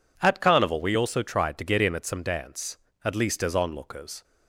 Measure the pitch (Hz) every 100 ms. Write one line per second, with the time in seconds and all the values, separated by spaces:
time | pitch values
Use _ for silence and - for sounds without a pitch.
0 | _ _ 185 190 180 160 95 80 90 110
1 | 120 131 117 104 80 76 90 104 101 82
2 | - 92 87 85 64 - - - _ _
3 | 110 107 117 - 87 90 87 73 - 71
4 | 73 - _ _